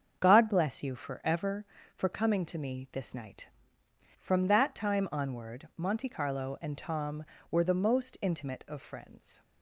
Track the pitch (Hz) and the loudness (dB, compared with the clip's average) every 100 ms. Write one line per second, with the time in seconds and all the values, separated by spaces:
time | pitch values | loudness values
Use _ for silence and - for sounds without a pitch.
0 | _ _ 185 214 220 196 151 - 139 127 | _ _ 8 8 8 2 2 0 -4 -6
1 | - 131 156 165 196 202 - - - - | -8 -4 -2 0 -2 -6 -10 -20 -20 -2
2 | 185 - 220 202 170 160 139 131 131 135 | -2 0 0 2 -2 -4 -4 -6 -6 -2
3 | - 123 107 - - _ _ _ _ _ | -2 -2 -8 -12 -14 _ _ _ _ _
4 | _ _ - 185 185 208 277 - 208 202 | _ _ 0 2 4 4 4 0 -2 0
5 | 196 147 139 123 113 123 - - 180 220 | -2 -2 -4 -4 -8 -12 -12 -4 -2 -2
6 | 262 - 147 135 131 135 151 143 - 160 | -4 -4 -2 -2 -4 -6 -6 -6 -4 -4
7 | 147 151 151 - - 170 170 180 202 254 | -2 -6 -10 -20 -2 0 2 2 2 2
8 | - - 190 165 139 131 - 143 - 123 | 0 -2 -2 -2 -4 -8 -10 -12 -10 -14
9 | - - - - _ _ | -14 -14 -12 -12 _ _